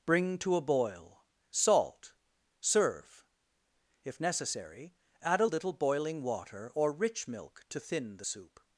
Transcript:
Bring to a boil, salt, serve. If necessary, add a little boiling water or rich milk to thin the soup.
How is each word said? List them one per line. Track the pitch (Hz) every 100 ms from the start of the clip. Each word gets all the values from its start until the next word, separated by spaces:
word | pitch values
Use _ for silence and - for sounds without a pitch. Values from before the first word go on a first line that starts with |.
Bring | - 170 185 180
to | 185
a | 175
boil, | 143 135 113 90 82 - _ _ _
salt, | - - 185 73 - - _ _ _ _ _
serve. | - 214 160 80 - - _ _ _ _ _ _ _ _
If | 135 -
necessary, | 165 170 135 120 80 90 165 _ _ _
add | 165 185
a |
little | 226 160 185
boiling | 151 139 143 156 160
water | 123 104 87 98 113
or | 151 151
rich | 147 220 226 -
milk | 110 76 - _
to | 147
thin | - 160 117 95
the |
soup. | 98 107 87 - _